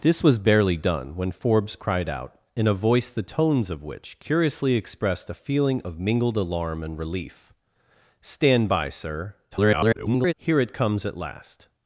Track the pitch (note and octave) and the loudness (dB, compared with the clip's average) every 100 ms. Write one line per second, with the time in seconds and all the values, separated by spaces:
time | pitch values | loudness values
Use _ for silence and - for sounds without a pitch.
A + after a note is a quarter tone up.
0 | D#3+ E3+ D#3+ A#2 G#2 G#2+ G2 E2+ F2+ D#2 | 4 4 4 4 4 6 4 2 0 0
1 | C2 F2 F2+ - A#2+ A2 G2+ - - F#2 | -4 -4 -6 -2 2 2 0 -8 -2 -2
2 | D#2+ C2+ B1+ _ _ - A2 G2 A2 B2 | -2 -6 -10 _ _ 0 0 2 2 2
3 | - - F#2+ - D#3+ C#3 F#2 D#2 D2 A1 | 0 -6 -6 0 2 2 0 -6 -8 -12
4 | - - - D#3+ D#3+ - C#3 A#2+ - - | -14 -20 -2 0 0 0 0 0 0 -2
5 | G#2 F2+ - - - C#3 C#3 C3 F#2 E2 | -2 -2 -6 -12 -2 0 2 0 -4 -4
6 | F#2+ A#2 A#2+ A2 F2 F2 E2 D#2+ D#2+ D#2+ | 0 2 2 0 -2 -2 -2 -4 -6 -6
7 | D#2+ F#2 C#2+ - _ _ _ _ _ _ | -4 -6 -8 -16 _ _ _ _ _ _
8 | _ _ - - D3 B2 G#2+ F#2 C#2+ - | _ _ -12 0 2 4 2 0 -2 -6
9 | D#2+ D2+ G2 - _ - G#2 G#2 G#2+ - | -6 -6 -8 -12 _ 0 2 2 2 0
10 | G2+ B2+ C3 D#3+ - D#3 A#2+ - A2+ G#2 | -2 0 0 -2 0 0 0 -2 0 0
11 | G#2 - D#2 - - - - _ | -4 -8 -10 -10 -20 -20 -20 _